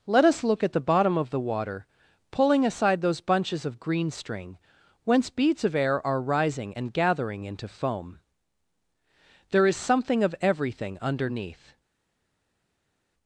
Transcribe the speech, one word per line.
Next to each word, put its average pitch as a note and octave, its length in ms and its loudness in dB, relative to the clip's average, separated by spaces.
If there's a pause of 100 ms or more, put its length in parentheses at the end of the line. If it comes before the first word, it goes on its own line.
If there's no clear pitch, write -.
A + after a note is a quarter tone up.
Let A#3+ 180 4
us E4 180 4
look A3 200 2
at F#3+ 100 0
the D#3+ 80 0
bottom F3 360 4
of D3 120 -2
the C3+ 100 -2
water, G#2+ 460 -4 (460)
pulling C#4 340 4
aside G3 360 0
those F3 200 0
bunches F#3 440 0
of B2 140 -6
green E3 300 -2
string F#2 480 -10 (460)
whence B3 260 2
beads C#4+ 340 0
of E3+ 120 0
air C#3 300 0
are C3+ 160 0
rising C3+ 520 -2
and B2 200 -8
gathering B2 520 -2
into G2+ 220 -10
foam. G2 520 -6 (1300)
There G3 160 4
is F#3+ 100 2
something B3 460 0
of E3+ 180 0
everything C3 580 -2
underneath. A#2+ 760 -6 (1500)